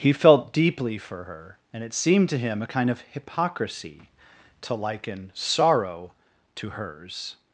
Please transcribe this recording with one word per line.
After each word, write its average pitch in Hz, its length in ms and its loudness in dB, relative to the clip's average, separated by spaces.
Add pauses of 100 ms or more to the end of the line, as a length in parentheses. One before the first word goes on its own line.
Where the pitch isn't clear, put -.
He 143 120 4
felt 147 380 8
deeply 151 460 0
for 90 280 -12
her, 85 320 -16 (140)
and 113 120 -10
it 117 100 -12
seemed 185 360 4
to 147 100 -2
him 110 240 -4
a - 20 -4
kind 123 260 0
of 120 200 -4
hypocrisy - 960 -6 (540)
to - 120 -6
liken 107 600 -6
sorrow 98 800 0 (420)
to 110 140 -10
hers. 90 680 -12 (180)